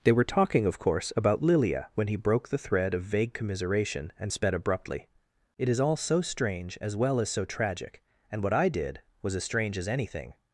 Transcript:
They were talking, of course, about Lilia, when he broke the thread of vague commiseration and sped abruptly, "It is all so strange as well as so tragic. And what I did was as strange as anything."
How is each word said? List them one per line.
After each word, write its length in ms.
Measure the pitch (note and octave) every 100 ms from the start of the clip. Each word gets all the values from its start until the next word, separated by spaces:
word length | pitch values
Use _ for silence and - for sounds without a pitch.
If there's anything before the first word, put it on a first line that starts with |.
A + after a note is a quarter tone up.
They 80 | -
were 120 | A#2
talking, 420 | A#2+ - F#3+ C3+
of 140 | G2+ -
course, 340 | G2 E2 -
about 280 | - G#2+ G#2
Lilia, 460 | D#3+ E3+ G#2+ C2+ -
when 140 | - G#2
he 80 |
broke 340 | G#2 G#2 A#2 -
the 80 | C#3
thread 360 | - F#2+ F#2+
of 100 | F2+
vague 300 | F#2+ G#2+ A#2
commiseration 800 | - G#2+ F#2+ F2+ G2+ G2+ - D2+ -
and 160 | G2+
sped 220 | - G2+
abruptly, 540 | F2+ G2 F#2 - C#2+ - _ _ _ _ -
"It 100 | B2
is 120 | A#2+
all 180 | C#3+ D#3
so 240 | - E3
strange 560 | F3 - A2+ F2+ F2+ -
as 160 | G#2 G#2
well 240 | B2+ B2+
as 80 | G#2+
so 140 | -
tragic. 580 | F#2+ - G#2+ F2 - - _ _ _
And 100 | G#2+
what 120 | G2
I 160 | A2+ F#3
did 320 | A2+ C#2 C2+ _ _
was 140 | G2+ F#2+
as 80 |
strange 340 | - A#2 G#2+ G2
as 100 | F2+
anything." 460 | C3 A2 D#2 A#1+ - _